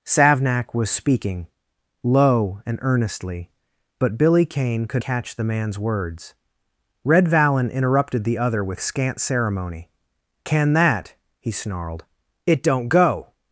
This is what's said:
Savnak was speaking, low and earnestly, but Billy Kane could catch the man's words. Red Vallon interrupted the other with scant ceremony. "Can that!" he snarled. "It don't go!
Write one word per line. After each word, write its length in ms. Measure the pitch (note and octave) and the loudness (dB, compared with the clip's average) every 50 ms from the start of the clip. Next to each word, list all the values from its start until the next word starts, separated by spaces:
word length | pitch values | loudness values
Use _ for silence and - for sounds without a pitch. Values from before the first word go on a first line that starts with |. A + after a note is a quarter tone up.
| _ | _
Savnak 680 | - - D#3 C#3+ D3 D3 C3 C3+ B2+ B2 B2 A#2 - - | -2 4 6 6 6 6 4 2 0 0 -2 -4 -4 -2
was 160 | A#2+ A2+ - | -2 -2 -2
speaking, 580 | - - - C#3+ C3+ A#2 - G2+ F#2 F2+ E2+ _ _ _ _ _ _ _ _ _ _ _ - | -4 -2 0 0 0 2 0 -4 -6 -6 -10 _ _ _ _ _ _ _ _ _ _ _ -2
low 580 | B2 B2+ C3+ C#3+ C#3 B2+ A#2 G#2+ F#2+ F#2+ G2+ - | 2 4 4 4 4 4 2 0 -2 -4 -8 -6
and 140 | A#2 A2+ - | -6 -6 -4
earnestly, 680 | - C3 C3 B2 A2+ G#2 - - - F#2 F2+ F2 E2+ _ _ _ _ _ _ _ _ _ _ _ | -2 -2 0 0 0 -2 -4 -8 -8 -8 -8 -8 -10 _ _ _ _ _ _ _ _ _ _ _
but 180 | B2+ A#2 G#2+ | -2 -2 0
Billy 280 | A#2 D3 E3 E3+ F3 E3+ | 2 2 4 4 4 2
Kane 400 | D#3+ - C#3 C3 A#2+ A#2 A2+ A2+ | 0 -2 -4 -2 -2 -2 -2 -4
could 180 | A2 - B2+ | -2 -4 -4
catch 360 | - - B2+ B2 A#2+ - - | -4 -2 -6 -6 -6 -8 -8
the 80 | - A2 | -6 -4
man's 360 | A2+ A2 A2 A2 G#2+ G2 G2 | -2 -2 -2 -4 -4 -6 -4
words. 560 | G#2 A2+ A2 G2+ F#2 E2+ D#2+ D#2+ - - _ _ _ _ _ _ _ _ _ _ _ _ _ _ _ | -4 -4 -2 -2 -4 -6 -8 -12 -16 -20 _ _ _ _ _ _ _ _ _ _ _ _ _ _ _
Red 240 | B2+ D#3 F3+ F#3 | 4 4 4 4
Vallon 420 | E3 D#3+ D#3 D3+ D3 C#3 C3 B2 A2+ | 4 4 4 4 4 2 2 0 0
interrupted 540 | - C3+ C3 B2+ C3 C#3 C#3 - - A#2 G#2 | 0 0 0 2 2 2 2 0 -2 -2 -2
the 140 | A#2 A#2 | -2 -2
other 260 | G#2+ A#2+ B2 A2+ G#2 G2 | 0 0 0 0 0 -2
with 160 | F#2 F#2 - | -2 -6 -6
scant 400 | - - - C#3+ C3 C3 - - | -8 -6 -4 -2 -4 -4 -4 -6
ceremony. 680 | - - C3+ B2 A#2 G#2+ G2+ F#2+ F2+ F2 E2 E2 E2+ _ _ _ _ _ _ _ _ _ _ _ _ | -4 -2 -2 0 0 0 -2 -2 -4 -6 -8 -10 -14 _ _ _ _ _ _ _ _ _ _ _ _
"Can 280 | - D3+ D#3 D3 D3 D3 | -2 0 2 2 2 2
that!" 420 | D#3+ E3+ D#3+ A#2+ F#2 D#2+ - _ _ _ _ _ _ | 4 4 2 2 0 -4 -10 _ _ _ _ _ _
he 120 | _ A#2 | _ -8
snarled. 540 | G#2 - - A2 F#2+ F2+ E2+ E2 E2 E2+ - _ _ _ _ _ _ _ _ | -8 -6 -6 -6 -6 -6 -6 -8 -8 -10 -12 _ _ _ _ _ _ _ _
"It 160 | - E3 C#3+ - | 0 0 2 2
don't 240 | D#3 C3+ B2+ A#2+ | 0 0 0 -2
go! 460 | A#2+ D#3 F3+ F3+ D3+ G#2+ E2 - _ _ _ _ _ | 2 2 4 4 4 0 -4 -10 _ _ _ _ _